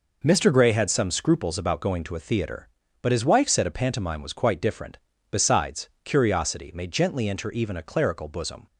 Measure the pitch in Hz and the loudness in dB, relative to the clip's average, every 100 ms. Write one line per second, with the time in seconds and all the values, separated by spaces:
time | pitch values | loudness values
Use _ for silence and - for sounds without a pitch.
0 | _ _ 143 180 208 131 120 110 101 - | _ _ 2 4 6 6 6 4 0 0
1 | 95 - - 165 87 85 87 80 101 90 | -2 -2 0 2 0 -2 -2 -2 -2 -4
2 | 80 82 - 110 82 58 - _ _ _ | -4 -10 -2 -2 -2 -8 -14 _ _ _
3 | 123 123 123 233 143 - 90 - 127 127 | 0 0 4 4 4 0 0 -2 -4 -2
4 | 90 78 69 - 120 85 110 - - - | -4 -6 -8 -2 -2 0 -2 -4 -14 -16
5 | _ _ _ 107 - 113 71 - - _ | _ _ _ -2 2 2 0 -10 -16 _
6 | - 147 117 90 78 - 76 85 90 - | -2 2 2 2 -2 -6 -12 -10 -6 -2
7 | 175 139 107 98 107 120 107 90 - 165 | -2 -2 -4 -4 -6 -4 -4 -4 -4 0
8 | 127 82 78 80 80 - - | 0 -2 -8 -8 -8 -10 -20